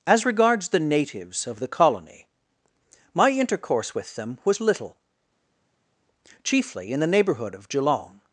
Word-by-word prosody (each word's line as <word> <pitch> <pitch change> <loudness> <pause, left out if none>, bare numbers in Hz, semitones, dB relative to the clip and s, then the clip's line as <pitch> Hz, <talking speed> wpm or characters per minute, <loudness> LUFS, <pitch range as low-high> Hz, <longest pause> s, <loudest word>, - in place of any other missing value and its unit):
As 215 +3 +5
regards 230 -5 +3
the 190 - +3
natives 150 - -2
of 120 -3 -10
the 130 - -5
colony, - - +1 0.9
my - - +6
intercourse 260 -8 -1
with - - -8
them 120 +2 -9
was 200 0 +2
little, 220 -2 -1 1.5
chiefly 260 - -1
in 140 - -2
the 160 - +2
neighbourhood 175 - +1
of 100 +1 -17
Geelong. 135 -9 -1
160 Hz, 135 wpm, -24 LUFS, -, 1.5 s, my